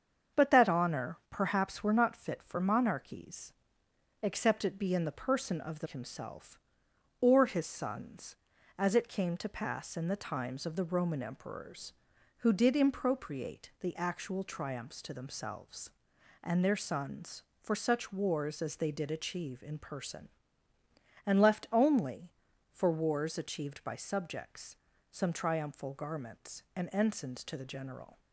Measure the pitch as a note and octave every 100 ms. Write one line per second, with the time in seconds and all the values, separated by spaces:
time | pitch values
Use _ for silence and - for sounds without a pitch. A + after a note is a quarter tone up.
0 | _ _ _ - C#4 C4 A3+ F3 F3 D3
1 | B2 E3 _ - F#3+ G3 F#3+ - G#3 G#3+
2 | A#3 - - C3+ - F3 F#3+ A3+ A#3+ C#3+
3 | - F#2 - - - _ _ _ _ _
4 | _ _ G#3 - A#3 G#3+ - G3 F#3+ F3+
5 | E3 - - C4 - D#3+ - D#3 E3 C3+
6 | A#2+ - A#2+ - - - _ _ _ _
7 | _ _ B3 C4 B3+ F3 - - B2 G#2
8 | - - - - _ _ _ - D4 A#3
9 | A#3 - F3+ F3 G#3 - E3 B2 - -
10 | E3 G3+ - C#3+ B2 C3 E3 D#3+ E3+ F3+
11 | F3 D3+ A2+ - - G#2+ - - - _
12 | _ _ _ _ A#3 F#3 B3 C#4 C#4 -
13 | B3+ C4 - C#3 - - - _ F3+ -
14 | F3 - - F#3+ F#3+ - C#3 B2 A2+ -
15 | - B2+ C3 - A2 G2 - - - _
16 | _ _ _ _ - F3 F#3 G3+ - D#3
17 | C#3 C#3 E3+ - _ _ - G#3+ - A#3+
18 | - F#3+ G3+ D#3 D3 - D#3 - D#3 D3
19 | C#3+ D#3+ - F3+ D3+ B2 G2+ D3+ - C#3+
20 | - - - _ _ _ _ _ _ _
21 | _ - - G3 G#3+ G#3 - A3+ C#4+ C#4
22 | C3+ G2+ F3 _ _ _ _ - F3+ D#3+
23 | D#3+ D3 D#3 - D3+ - C#3+ C#3+ - A2+
24 | - G3 E3+ A2 - - - - _ _
25 | _ - F3+ D#3+ E3+ D#3+ D3+ - C#3 C#3
26 | D3 D#3+ A#2 A2 - - _ F#3+ F3 G3
27 | A3 - C3+ B2+ - C3+ C3 C#3+ C3 A#2+
28 | - - _